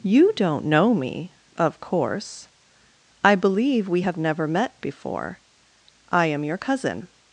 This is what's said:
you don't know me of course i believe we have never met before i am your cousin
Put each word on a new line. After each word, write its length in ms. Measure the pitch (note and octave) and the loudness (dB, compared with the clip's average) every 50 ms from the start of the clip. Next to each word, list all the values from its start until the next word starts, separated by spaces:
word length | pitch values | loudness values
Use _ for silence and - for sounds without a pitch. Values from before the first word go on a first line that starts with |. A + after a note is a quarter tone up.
| - | 0
you 300 | F#3+ G#3 C4+ E4+ G#4 G#4+ | 4 6 6 6 4 4
don't 320 | - G3 E3+ D3+ A#2+ - | 2 0 0 0 -2 0
know 280 | D3 D3+ D3+ F#3 A#3+ A#3+ | 2 4 4 4 4 2
me 400 | D#3+ C3 - - - D#3+ F3+ _ _ _ _ _ | 0 -2 -4 -6 -8 -10 -12 _ _ _ _ _
of 220 | - E3+ D3+ - _ | -2 -2 -2 -2 _
course 680 | - - - E3+ C3 G#2+ A2 G3 - - - - - _ _ _ _ _ _ _ _ _ _ _ _ _ _ _ - | -8 -4 -2 -2 0 -2 -4 -6 -8 -12 -16 -18 -20 _ _ _ _ _ _ _ _ _ _ _ _ _ _ _ 4
i 120 | G3 G#3 | 4 4
believe 520 | F#3 G3 G3 F#3+ G3+ A#3+ C#4+ C4+ A3+ F#3+ | 4 2 2 2 2 0 2 0 0 0
we 140 | F#3+ F3 F3+ | 0 -2 0
have 160 | F3 G3 E3 | 0 -2 -2
never 320 | D#3+ D#3+ D#3+ D#3 E3 D#3+ D3+ | -2 -2 -2 -2 -2 -2 -2
met 320 | D#3+ F#3 A#3+ - _ _ | 0 -2 -2 -2 _ _
before 600 | - C#3 - - - - - - C2+ D#2 F#3 _ _ _ _ _ _ _ _ _ _ _ _ _ _ _ | -10 -10 -10 -8 -10 -8 -6 -6 -8 -10 -12 _ _ _ _ _ _ _ _ _ _ _ _ _ _ _
i 180 | - F3 E3+ | 0 0 0
am 180 | D#3+ D3 C#3+ D3+ | 0 -2 -4 -4
your 140 | D3 E3 | -6 -6
cousin 520 | G3 - - C4+ C4 - C#3 E2+ F#2+ F3+ - _ _ _ _ | -6 -4 -4 -4 -2 -2 -6 -6 -6 -12 -16 _ _ _ _